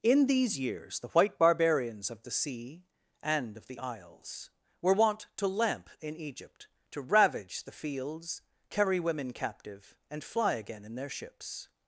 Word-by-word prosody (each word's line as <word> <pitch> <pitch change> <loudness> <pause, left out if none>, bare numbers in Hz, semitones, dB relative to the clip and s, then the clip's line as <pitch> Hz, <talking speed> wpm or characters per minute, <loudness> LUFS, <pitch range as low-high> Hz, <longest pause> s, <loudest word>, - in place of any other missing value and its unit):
In 275 +5 +7
these 260 - +3
years 130 -2 -4
the 120 - -10
white 180 +5 +5
barbarians 160 -11 +4
of 115 -2 -12
the - - -12
sea 140 +5 -3 0.4
and 145 -8 -1
of 115 - -16
the 130 -2 -11
isles 115 -8 -9 0.3
were 185 +2 +5
wont 215 +1 +3
to 200 -2 +1
lamp 220 +4 0
in 155 0 -6
Egypt, 150 -5 -11 0.2
to 145 - -5
ravage 160 - +4
the - - -13
fields, 150 +3 -6 0.3
carry 190 -3 +3
women 150 -7 -2
captive, 100 -3 -8
and 150 0 -8
fly 230 - +1
again 110 -2 -9
in 110 +2 -11
their 135 +3 -6
ships. - - -8
150 Hz, 160 wpm, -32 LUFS, 120-190 Hz, 0.4 s, In